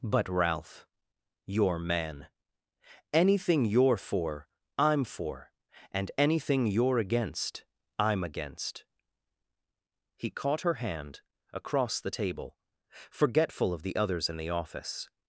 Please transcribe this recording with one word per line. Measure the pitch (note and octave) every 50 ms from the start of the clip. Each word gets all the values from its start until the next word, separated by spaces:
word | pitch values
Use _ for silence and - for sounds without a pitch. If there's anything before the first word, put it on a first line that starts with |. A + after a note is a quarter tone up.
| -
"But, | G#2+ G2+ A#2+ G2+
Ralph, | - F#2 F2+ F2 E2+ E2 D#2 - - - - - _ _ _ _ _ _ _ _ _ _ _ _
you're | - G2 G#2+ G#2 F#2 F2 E2
man. | E2+ E2+ F2 E2+ D#2+ D#2 D2+ C#2+ D2 - _ _ _ _ _ _ _ _ _ _ _ - - - _ _ -
Anything | D#3+ F3+ G3 G3+ F#3+ - - E3 D3+ B2
you're | G#2+ G#2 A#2+ C3 C3+ A#2+
for, | G2+ - - G#2+ F#2 E2 D#2+ D2+ D2 - _ _ _ _ _ _
I'm | - D3 D3+ D3+ D3 B2+
for, | - - - F2 D2+ C#2 - - _ _ _ _ _ - - - _
and | - G2 G2 - -
anything | - C#3+ D3 D#3+ D#3+ - - C#3 C3+ B2
you're | A2 F#2+ A2 B2 C3 C3
against, | A#2+ G#2 F#2 A2+ A#2+ A2+ D#2+ - - - - - - _ _ _ _ _ _ _ -
I'm | G#2 A2 G#2+ F#2+ F2+
against." | E2 D2+ E2 D2+ C#2 - - - - - - - _ _ _ _ _ _ _ _ _ _ _ _ _ _ _ _ _ _ _ _ _ _ _ _ _ _
He | _ - G#2+
caught | _ - - C#3 D3 D#3
her | - F3 D#3
hand, | A2+ A#2+ G2+ E2 D#2 D2+ D2 C#2 - _ _ _ _ _ _ -
across | - - - - C#3 B2+ A2+ - -
the | - G2+
table, | - - G#2+ F#2 D#2+ D2 C#2+ C2 _ _ _ _ _ _ _ _ - - - -
forgetful | - - D3+ B2+ G#2+ D3 D#3+ - - - A#2+ F#2+ F2+
of | D#2+ D#2+
the | F#2+ -
others | - G#2+ F#2+ F2+ E2+ - -
in | E2
the | D#2+ D#2+ E2
office. | F2 E2+ E2+ - - D2+ - - - - - - _ _ _